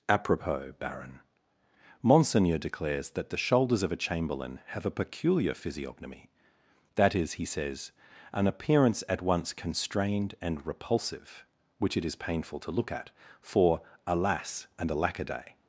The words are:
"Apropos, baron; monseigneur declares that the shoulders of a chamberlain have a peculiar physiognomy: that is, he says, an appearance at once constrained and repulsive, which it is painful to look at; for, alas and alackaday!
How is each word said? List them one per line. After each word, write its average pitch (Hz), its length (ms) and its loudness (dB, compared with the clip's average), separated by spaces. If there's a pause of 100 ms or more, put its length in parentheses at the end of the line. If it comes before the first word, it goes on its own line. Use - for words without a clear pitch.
"Apropos, 76 680 2
baron; 65 400 -10 (800)
monseigneur 113 560 6
declares 73 540 -4
that - 180 -6
the - 80 -4
shoulders 123 460 4
of 82 80 0
a 82 60 -2
chamberlain 69 680 -4
have - 180 -8
a 95 60 0
peculiar 135 640 0
physiognomy: 67 760 -10 (680)
that 98 180 6
is, 85 200 0
he 85 120 -4
says, 71 460 -6 (420)
an 98 140 2
appearance 127 640 4
at 92 120 0
once 87 300 2
constrained 101 880 -2
and 78 260 -4
repulsive, - 760 -4 (340)
which 101 200 0
it 82 80 -2
is 78 100 -6
painful 80 440 -4
to - 120 -8
look 107 180 -2
at; - 200 -8 (320)
for, 87 400 4 (240)
alas 87 640 -2 (100)
and 85 120 -2
alackaday! 78 640 -4 (120)